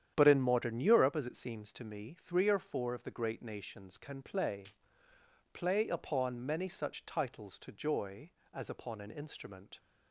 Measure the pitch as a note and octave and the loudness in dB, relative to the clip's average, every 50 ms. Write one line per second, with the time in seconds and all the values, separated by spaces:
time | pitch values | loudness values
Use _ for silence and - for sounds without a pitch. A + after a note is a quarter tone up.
0 | _ _ _ - D3 D3 C#3+ C3+ C3 B2+ B2 A#2+ A2+ A#2+ A2 A#2 C#3 G3 A#3 G3 | _ _ _ 8 10 10 10 8 6 4 4 4 2 0 -2 0 4 6 6 8
1 | C3 C#3+ - D#3+ B2 A#2+ - - - B2+ A#2 A2 G#2 - - - A#2+ A2 G#2+ G#2 | 6 6 4 0 -4 -4 -8 -8 -8 -8 -8 -8 -10 -12 -12 -10 -10 -8 -8 -8
2 | G#2 A#2+ E3+ - - - E3+ F3+ G3 G#3 G#3 F#3+ - - - C3+ B2 A#2+ B2 A#2+ | -10 -10 -12 -16 -12 0 2 2 4 4 2 2 0 -2 -2 0 0 0 -2 -4
3 | - A#2+ G#2+ - A#2 A2+ A#2 A#2 - A2+ G#2+ G#2 G2 - - G#2 G2 F#2 - - | -6 -10 -4 -2 -2 -2 -2 -4 -6 -8 -8 -8 -8 -10 -12 -12 -14 -12 -14 -12
4 | - - C#3 C3+ C3+ - - G3 E3+ A#2+ G#2 G2 F#2+ G2 - _ _ _ _ _ | -10 -10 -10 -10 -10 -4 -2 0 0 0 0 -4 -8 -14 -20 _ _ _ _ _
5 | _ - - - - _ _ _ _ _ _ - F3 F3+ F#3+ G#3 A3+ - - D#3+ | _ -20 -20 -20 -20 _ _ _ _ _ _ -4 0 0 2 2 2 0 0 -4
6 | - - D3+ C3+ B2+ B2+ B2 A#2+ B2 C3+ D3+ E3 F#3 F3+ - - D3+ C#3 - - | -2 -2 0 2 2 2 0 -2 -2 -2 -2 -2 -2 -4 -2 -2 -4 -4 -4 -8
7 | _ - - E3 C#3+ A#2+ - - G#2+ G2 - - - - G#2 - - D3+ D3+ A#2+ | _ -4 -2 0 0 0 -4 -10 -12 -12 -12 -14 -14 -14 -12 -4 -2 0 0 0
8 | G#2 G2 G2 G#2+ C#3+ F3 _ _ _ _ - - A#2+ - B2 - - B2 A2 G#2 | -2 -4 -8 -12 -14 -16 _ _ _ _ -8 -8 -6 -6 -8 -8 -6 -8 -6 -6
9 | G2+ G#2 - D3 D3+ D3+ - - - G#2 G2 F#2+ G2 G#2+ - - _ _ _ _ | -8 -8 -8 -8 -8 -10 -10 -12 -12 -12 -12 -12 -14 -16 -20 -20 _ _ _ _
10 | _ _ | _ _